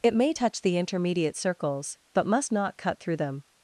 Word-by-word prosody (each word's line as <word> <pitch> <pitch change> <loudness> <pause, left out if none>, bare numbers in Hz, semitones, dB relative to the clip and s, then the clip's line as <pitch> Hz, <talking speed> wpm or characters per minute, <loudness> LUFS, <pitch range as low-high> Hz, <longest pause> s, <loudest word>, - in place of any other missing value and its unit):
It 235 -1 +6
may 260 +7 +5
touch 245 -8 0
the 185 -3 +2
intermediate 175 -3 0
circles, 150 -7 -2 0.2
but 185 -2 +3
must 235 +4 +2
not 200 -3 0
cut 175 -3 -2
through 165 -2 -3
them. 140 -2 -4
180 Hz, 200 wpm, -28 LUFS, 165-220 Hz, 0.2 s, It